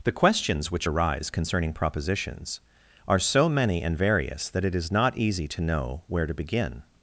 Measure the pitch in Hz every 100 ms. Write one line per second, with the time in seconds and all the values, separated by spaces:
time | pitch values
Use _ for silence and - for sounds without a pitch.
0 | - - 180 220 - 80 82 87 85 78
1 | 85 69 76 - 82 92 82 80 80 78
2 | 76 101 - - 82 - _ _ _ -
3 | - 98 - 135 160 147 120 85 82 80
4 | 98 101 67 67 - 92 95 90 80 101
5 | 123 - 110 92 73 - 82 80 62 73
6 | - 87 78 78 73 117 78 58 - _